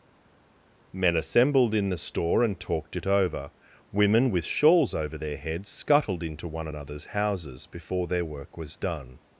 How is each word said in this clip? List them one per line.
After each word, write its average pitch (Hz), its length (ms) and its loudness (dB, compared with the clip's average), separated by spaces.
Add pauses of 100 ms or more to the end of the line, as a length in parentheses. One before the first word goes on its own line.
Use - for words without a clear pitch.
(920)
Men 90 240 2
assembled 120 580 4
in 101 160 2
the 90 80 0
store 92 440 0
and 107 160 -2
talked - 380 -4
it - 100 -4
over, 85 440 0 (420)
women 104 380 4
with 90 160 0
shawls 151 480 4
over 78 240 -2
their 73 180 -4
heads 80 320 -6
scuttled 107 540 0
into 80 260 -6
one 80 200 -4
another's 73 400 -8
houses 92 600 -4
before 90 400 -4
their 87 200 0
work 71 300 -10
was 78 200 -8
done. 69 420 -6 (220)